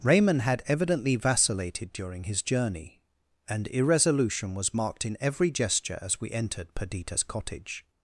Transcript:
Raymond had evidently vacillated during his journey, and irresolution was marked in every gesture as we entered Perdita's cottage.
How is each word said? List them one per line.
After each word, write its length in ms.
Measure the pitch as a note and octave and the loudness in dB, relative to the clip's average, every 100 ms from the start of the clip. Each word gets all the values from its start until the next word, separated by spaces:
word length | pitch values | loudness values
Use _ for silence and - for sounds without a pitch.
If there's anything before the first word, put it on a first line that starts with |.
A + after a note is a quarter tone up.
Raymond 380 | A#2+ F#3 G3+ D3+ | 6 6 6 4
had 220 | A#2 B2+ - | 2 0 0
evidently 500 | D3 F3 E3+ B2+ B2 | 0 2 2 2 2
vacillated 760 | C3 A#2+ - G2 F2+ - F2+ | 2 2 2 0 -4 -6 -10
during 320 | - F#2 F2+ | -8 -8 -6
his 180 | F2+ G2 | -4 -4
journey, 600 | - B2+ A#2+ E2+ E2 _ _ _ _ _ - | 0 0 0 -4 -12 _ _ _ _ _ -6
and 200 | G#2+ G#2 | -4 -2
irresolution 840 | B2+ C3+ D#3+ E3 C#3 A#2 - G2+ | 0 4 4 4 4 2 0 -6
was 200 | F#2+ F#2 | -4 -2
marked 300 | A2+ G#2+ - | 0 -2 -2
in 140 | A2 G#2+ | -6 -2
every 300 | C#3 C#3 F3+ | -4 0 -2
gesture 480 | C3+ G#2+ - - - | 0 0 0 -4 -8
as 200 | G2 - | -6 -6
we 100 | A2+ | -4
entered 440 | A2+ A2 - E2+ | -4 -4 -6 -6
Perdita's 480 | - F#2 F#2+ E2+ E2 | -6 -4 -6 -4 -4
cottage. 640 | - - - C2 - - _ _ | -4 -6 -8 -10 -12 -14 _ _